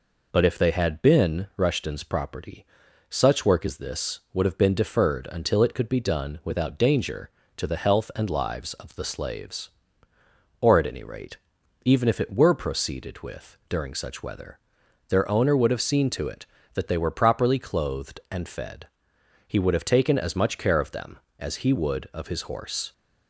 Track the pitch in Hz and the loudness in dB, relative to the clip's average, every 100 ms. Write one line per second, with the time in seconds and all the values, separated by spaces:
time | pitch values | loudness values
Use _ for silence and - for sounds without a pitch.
0 | _ _ _ 90 87 - 87 90 85 76 | _ _ _ 2 2 4 0 2 -2 2
1 | 135 160 90 80 98 - 90 - 78 73 | 4 6 4 0 -6 -2 0 0 -6 -8
2 | - 82 73 - - - _ _ _ _ | -4 -4 -4 -10 -14 -18 _ _ _ _
3 | _ - 131 - 104 87 78 - 67 - | _ 2 4 4 4 4 2 -6 -10 -8
4 | - - _ 92 95 - 98 95 107 - | -8 -10 _ 0 0 4 2 4 0 2
5 | 90 67 67 85 82 107 120 - 113 127 | 2 0 -6 -8 0 2 2 0 -2 -2
6 | - 78 71 76 87 80 76 73 123 143 | 0 -2 -4 -6 -4 -2 -4 0 2 2
7 | - 55 - _ _ - 80 80 101 104 | -2 -8 -12 _ _ -8 -4 0 2 2
8 | - - 107 73 58 60 - - - - | 2 -4 -2 0 -2 -6 -10 -14 -14 -10
9 | 76 - 69 53 50 - - _ _ _ | -8 -6 -6 -6 -10 -14 -16 _ _ _
10 | _ _ _ _ _ _ 117 92 69 62 | _ _ _ _ _ _ 6 6 4 -8
11 | 55 55 50 - _ _ _ _ 127 131 | -12 -14 -14 -18 _ _ _ _ 2 4
12 | 120 - - 95 165 156 - 73 - 65 | 4 0 -2 4 4 4 -4 -4 -4 -6
13 | - - 65 - - _ _ 87 69 - | -10 -12 -12 -14 -18 _ _ -4 -4 -8
14 | 64 - 62 50 - - _ _ _ _ | -10 -10 -10 -10 -16 -18 _ _ _ _
15 | _ 95 - 107 135 143 117 120 - 143 | _ 2 4 2 4 4 4 2 0 2
16 | 135 - 73 - - _ _ - - 87 | 2 0 -6 -6 -18 _ _ -6 -2 0
17 | 82 - 113 117 123 131 - 90 71 67 | 0 4 4 4 2 0 -2 -2 -2 -4
18 | 67 - _ 92 85 - 58 - - _ | -8 -16 _ -8 -8 -8 -10 -12 -20 _
19 | _ _ _ _ _ 107 90 85 - 123 | _ _ _ _ _ 0 2 0 2 2
20 | 135 143 87 90 98 - 104 80 - - | 4 0 -2 0 -2 0 0 0 0 -8
21 | 50 - _ _ 73 - 127 123 76 67 | -12 -20 _ _ -10 -4 0 0 0 -4
22 | - - - 85 - - - - - _ | -6 -12 -8 -8 -8 -12 -8 -10 -10 _
23 | _ _ | _ _